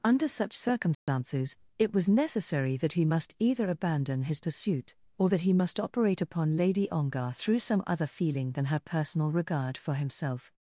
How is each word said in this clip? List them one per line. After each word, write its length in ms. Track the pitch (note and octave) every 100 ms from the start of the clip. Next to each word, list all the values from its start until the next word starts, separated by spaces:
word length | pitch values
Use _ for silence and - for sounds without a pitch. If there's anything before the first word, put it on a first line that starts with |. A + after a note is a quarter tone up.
Under 240 | A3 C4 D4+
such 260 | - G#3
circumstances, 1040 | - - B3 F3 D3 - C3 B2+ C3+ C3 - - -
it 160 | A3
was 160 | G3+ F3+
necessary 680 | A3 D#4 A3 - D3 C3
that 180 | C3 D#3
he 120 | F3
must 300 | D#3 E3 - -
either 320 | A3+ B3+ G3+
abandon 540 | E3+ F3+ D3+ C3+ C3
his 180 | C3+ D3+
pursuit, 560 | E3+ - - D3 - - - -
or 100 | F#3
that 140 | F#3
he 100 | F#3
must 260 | F#3 F3+ -
operate 440 | G#3 B3 A3 F#3
upon 340 | E3+ E3+ D#3 D#3
Lady 340 | F3+ G3 G3
Ongar 440 | D#3+ C#3+ C3+ B2 A#2+
through 240 | - A#3
some 240 | - G3+ -
other 220 | E3+ D3+
feeling 440 | - D#3+ C#3 B2+
than 140 | C3+ C#3
her 140 | D3+
personal 500 | - E3 D3+ D#3+ D3+
regard 460 | E3 E3 D#3 C3 C3
for 200 | - C#3
himself. 580 | C#3 - C#3+ B2 - _